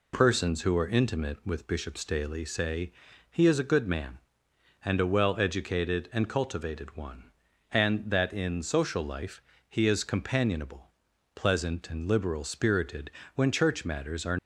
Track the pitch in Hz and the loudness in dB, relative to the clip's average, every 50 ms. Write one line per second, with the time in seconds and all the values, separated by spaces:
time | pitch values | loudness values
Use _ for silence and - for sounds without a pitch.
0 | _ _ - - 127 123 120 - 90 87 82 78 - 92 90 85 82 90 107 120 | _ _ 4 6 6 6 6 4 0 0 0 0 0 2 2 2 2 2 2 2
1 | 127 113 - 80 76 73 78 - _ 95 85 80 - - 87 82 - - 71 - | 2 2 0 -2 -2 -4 -6 -6 _ -6 -6 -6 -4 -4 -4 -4 -4 -8 -10 -12
2 | - - 87 76 73 76 78 82 85 - - - 85 80 80 82 90 90 _ - | -6 -4 -2 -2 -2 -4 -6 -8 -8 -6 -4 -4 -2 -2 -2 -4 -6 -6 _ -20
3 | - - - - _ _ _ - 170 165 156 139 135 131 156 151 123 92 85 80 | -20 -20 -20 -20 _ _ _ 4 4 4 4 4 2 2 2 2 2 2 -2 -2
4 | 71 69 64 - _ _ _ _ _ _ _ _ _ _ _ _ - 98 95 92 | -2 -6 -12 -16 _ _ _ _ _ _ _ _ _ _ _ _ -2 0 2 2
5 | 92 90 95 104 101 98 95 110 101 92 87 98 - - 95 87 87 85 90 87 | 2 2 4 4 4 4 4 2 0 0 0 -4 -4 -2 -2 -2 0 0 -2 -2
6 | 85 - - 113 110 107 - 135 131 - - 82 76 80 78 73 73 - - 78 | -4 -4 -2 -2 -2 0 0 -2 -2 -2 -4 -6 -6 -6 -6 -8 -10 -12 -10 -12
7 | 73 67 65 65 - - _ _ _ _ _ _ _ _ - 110 107 104 107 104 | -12 -12 -12 -16 -20 -20 _ _ _ _ _ _ _ _ 2 2 4 4 2 0
8 | 101 107 104 92 92 90 - 104 92 90 87 87 82 - - 160 160 - - 90 | 0 0 2 2 2 2 0 -2 -2 0 -2 -2 -2 0 2 2 2 2 -2 -2
9 | 78 73 67 69 80 - - - _ _ _ _ _ _ - 117 113 107 104 98 | -2 -2 -6 -6 -8 -10 -12 -18 _ _ _ _ _ _ 0 2 4 4 4 2
10 | - - - 95 - - 131 131 127 110 90 78 71 65 - - - _ _ _ | 0 -2 -2 -2 -2 0 0 2 2 2 0 -2 -6 -8 -12 -16 -18 _ _ _
11 | _ _ _ _ _ _ _ - - 101 95 85 82 85 85 85 - - 85 80 | _ _ _ _ _ _ _ 0 2 2 2 4 0 -2 -4 -4 -6 -8 -8 -6
12 | 80 87 107 110 92 90 80 76 73 - - - 120 113 104 92 80 - - 73 | 0 2 2 2 2 0 -4 -4 -6 -8 -4 0 2 2 2 2 0 -2 -6 -12
13 | 71 - - - - - _ - 131 135 - - 165 160 - - - 87 76 71 | -12 -12 -16 -18 -20 -8 _ 0 0 0 2 2 2 2 2 0 -6 -6 -6 -6
14 | 71 76 82 85 - 85 90 87 _ | -6 -6 -6 -6 -2 -2 -2 -2 _